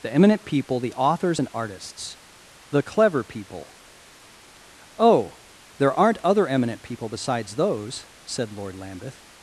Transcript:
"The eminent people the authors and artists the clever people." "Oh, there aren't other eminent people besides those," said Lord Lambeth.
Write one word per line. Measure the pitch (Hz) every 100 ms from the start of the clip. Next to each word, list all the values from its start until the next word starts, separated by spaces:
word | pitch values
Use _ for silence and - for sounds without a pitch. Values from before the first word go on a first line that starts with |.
"The | 117
eminent | 135 202 214
people | - 143 131 127
the | 120
authors | - 135 165 185 156
and | 131
artists | 113 113 92 - - - - - - - - -
the | 147
clever | - - 214 151
people." | 110 113 98 90 73 - - - - - - - - - - - - -
"Oh, | 233 170 87 - - - - -
there | 139
aren't | 143 214 220
other | 170 208 156
eminent | 135 117 104
people | - 120 113
besides | 110 - 120 104
those," | 110 170 117 107 - - -
said | - - 113
Lord | 104 98
Lambeth. | 95 95 92 120 - - -